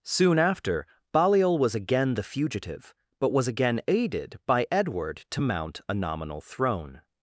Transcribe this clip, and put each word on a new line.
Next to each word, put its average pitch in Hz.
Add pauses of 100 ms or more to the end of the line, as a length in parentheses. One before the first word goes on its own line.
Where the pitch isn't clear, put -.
Soon 180
after, 101 (280)
Baliol 180
was 120
again 127
the 101
fugitive, 113 (260)
but 135
was 127
again 120
aided 156
by 123
Edward 92
to 135
mount 85
a 98
nominal 80
throne. 85 (220)